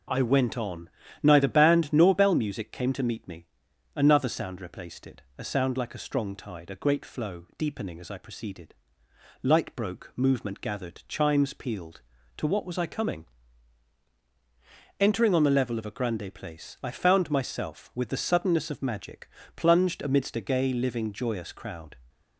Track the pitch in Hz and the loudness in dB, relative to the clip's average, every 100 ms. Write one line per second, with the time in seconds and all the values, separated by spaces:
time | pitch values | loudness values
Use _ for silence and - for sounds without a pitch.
0 | - 131 120 139 123 123 104 85 85 _ | -2 0 2 4 2 -2 -4 -6 -12 _
1 | - - 147 147 131 151 156 170 147 151 | -20 0 6 6 6 6 6 6 4 6
2 | 180 185 196 160 107 98 107 - 127 131 | 6 6 2 2 0 -4 -8 -4 -4 0
3 | 120 113 - 82 - _ _ _ _ - | -2 -2 -8 -14 -14 _ _ _ _ 2
4 | 143 147 127 - 95 92 90 - 87 - | 4 6 2 -4 -6 -6 -10 -10 -12 -12
5 | - - _ - 117 139 131 127 120 104 | -16 -20 _ -14 -4 0 0 -2 -4 -8
6 | - 135 104 98 104 85 87 98 143 143 | -4 -4 -4 -6 -10 -12 -10 -2 0 0
7 | - - 107 87 87 - 151 143 98 85 | -4 -8 -6 -8 -14 -6 -6 -4 -8 -8
8 | 87 98 - - 107 92 82 _ _ _ | -10 -12 -12 -10 -10 -10 -16 _ _ _
9 | _ _ - _ 127 160 - - 101 92 | _ _ -20 _ 2 2 2 -6 -6 -6
10 | - - 131 131 101 98 120 104 90 - | -12 -2 0 0 -2 -6 -6 -6 -8 -12
11 | - - 147 147 139 - 135 104 82 - | -12 0 2 2 0 -4 -6 -6 -8 -16
12 | _ _ _ - 151 202 180 175 170 - | _ _ _ -6 -2 -2 -2 -6 -4 -2
13 | 214 87 82 _ _ _ _ _ _ _ | -4 -4 -12 _ _ _ _ _ _ _
14 | _ _ _ _ _ _ _ - - _ | _ _ _ _ _ _ _ -20 -20 _
15 | 202 214 226 175 147 139 120 117 104 - | 2 4 4 6 6 4 2 -2 -4 -4
16 | 123 110 98 - 90 80 - - 127 - | -2 -2 -6 -10 -12 -12 -16 -8 -8 0
17 | 180 190 147 143 123 - 87 - - - | 2 4 2 -2 -2 -6 -6 -8 -10 -6
18 | 123 131 - 175 190 165 - 143 131 104 | -4 -4 0 0 2 0 -2 -4 -4 -4
19 | - - - - - - 165 170 185 - | -8 -16 -20 -20 -20 0 4 4 4 -2
20 | 139 139 - 120 101 131 131 127 127 117 | 0 0 0 -8 -2 0 0 0 -2 -2
21 | 110 104 120 101 85 - 110 85 80 - | -4 -4 -4 -4 -6 -10 -10 -10 -12 -18
22 | - _ _ | -20 _ _